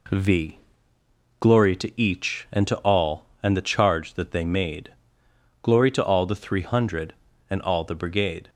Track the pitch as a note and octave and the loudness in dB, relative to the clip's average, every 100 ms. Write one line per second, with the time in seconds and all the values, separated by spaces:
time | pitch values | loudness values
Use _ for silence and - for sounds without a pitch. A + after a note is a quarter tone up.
0 | - G2 G2 F2 D#2 - _ _ _ _ | -2 -2 2 2 0 -12 _ _ _ _
1 | _ _ _ _ A2+ A2+ G2+ F#2 G#2+ - | _ _ _ _ 4 6 4 2 -4 -2
2 | A2 F2+ - - - G#2 G2+ - G2+ F#2+ | -2 -2 -6 -8 -6 -2 -2 0 2 2
3 | D#2+ D2+ _ _ G#2 F#2+ - - G#2 E2 | 0 -4 _ _ -2 0 -2 2 2 2
4 | D#2+ - E2+ F2 E2 F#2+ F2 - - _ | -4 -8 -6 -4 -2 -2 -4 -8 -16 _
5 | _ _ _ _ _ _ - A#2 C3 B2+ | _ _ _ _ _ _ 2 4 4 0
6 | - F#2+ F2+ G#2 - G2 E2+ A#2+ A#2 E2 | 0 0 0 -6 -4 -6 0 -2 0 -4
7 | D#2+ _ _ _ _ F#2+ - F2 E2 E2 | -8 _ _ _ _ -6 -2 -2 -4 -8
8 | F2 F#2 G2+ E2 - | -4 -4 -4 -6 -14